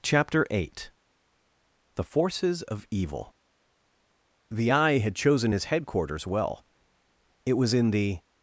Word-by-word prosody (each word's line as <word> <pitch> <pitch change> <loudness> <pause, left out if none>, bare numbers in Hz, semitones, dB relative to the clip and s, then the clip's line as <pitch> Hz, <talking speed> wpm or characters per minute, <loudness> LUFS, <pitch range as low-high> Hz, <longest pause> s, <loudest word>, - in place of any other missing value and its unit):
CHAPTER 150 0 +3
eight 95 -7 -4 1.0
The - - -4
Forces 175 +2 0
Of 110 0 -9
Evil 90 -9 -6 1.1
The 115 +2 0
Eye 150 0 +5
had 110 -5 -1
chosen 130 -3 +3
his 100 -2 0
headquarters 110 - -2
well. - - -3 0.8
It 130 - +1
was 125 -2 +2
in 120 -3 +4
the 100 -3 -1
115 Hz, 120 wpm, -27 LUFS, 105-145 Hz, 1.1 s, Eye